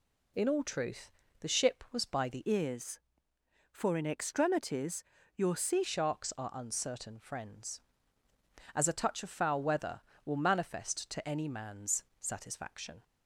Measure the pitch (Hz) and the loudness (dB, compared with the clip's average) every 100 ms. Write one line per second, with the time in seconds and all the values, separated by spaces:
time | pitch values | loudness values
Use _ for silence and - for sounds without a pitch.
0 | _ _ _ - 233 294 - - 120 117 | _ _ _ 2 4 4 2 -2 -2 -4
1 | - _ _ _ 156 - 262 - - 240 | -16 _ _ _ 0 6 6 4 -6 -4
2 | - 139 127 131 - 208 147 120 - - | 0 2 2 0 2 4 2 -2 -8 -12
3 | _ _ _ _ _ _ _ - 202 165 | _ _ _ _ _ _ _ 0 2 2
4 | 156 156 - - 320 370 - 135 147 - | 0 -2 -2 2 4 4 2 -2 -2 -4
5 | - _ _ - 185 170 - 359 370 - | -10 _ _ 0 2 2 2 2 2 2
6 | 156 156 - - 127 127 117 - 139 123 | 2 0 -6 -4 -4 -4 -4 -2 -2 -4
7 | - 113 - 135 107 107 - - _ _ | -8 -14 -8 -6 -6 -10 -10 -10 _ _
8 | _ _ _ _ _ - - - 151 160 | _ _ _ _ _ -20 -6 -2 0 0
9 | - - 196 - 165 143 143 151 - - | -2 -2 -10 0 2 2 2 0 0 -8
10 | _ - - 143 165 185 - - - - | _ -14 -4 2 4 2 0 -6 -6 -6
11 | - - - 151 156 117 107 101 104 104 | -6 -6 -4 -2 -2 -4 -8 -8 -2 -2
12 | - _ - 113 - - - - - 80 | -4 _ -6 -6 -8 -10 -10 -10 -12 -14
13 | _ _ | _ _